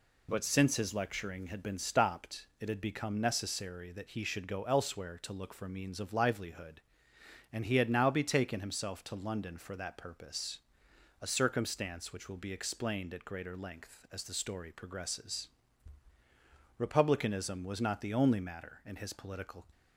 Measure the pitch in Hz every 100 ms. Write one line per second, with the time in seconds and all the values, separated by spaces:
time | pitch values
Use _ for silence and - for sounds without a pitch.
0 | _ _ - 107 - - 143 - 104 101
1 | 95 - 101 92 92 104 101 95 - -
2 | 107 87 - - - _ 107 104 104 -
3 | 110 104 117 - 98 - 95 90 87 90
4 | - 117 104 104 92 98 104 139 135 -
5 | 90 85 - 98 92 - 95 95 95 92
6 | 101 107 123 104 87 82 82 80 _ _
7 | _ - - - - 110 113 127 117 120
8 | 135 143 143 143 123 104 98 - 104 95
9 | - 101 101 110 92 85 - 95 90 -
10 | 90 82 82 - - - _ _ _ -
11 | - _ - - 127 131 110 - 98 85
12 | - 90 - 95 98 92 - - 113 104
13 | 90 87 - 95 90 92 95 82 - -
14 | - 98 - 95 - 95 82 - 92 92
15 | 85 - - - - _ _ _ - -
16 | - _ _ _ _ - - - 120 151
17 | 151 139 113 98 92 92 92 101 117 101
18 | 101 113 135 110 90 85 - - - 98
19 | 101 - 98 95 95 90 - _ _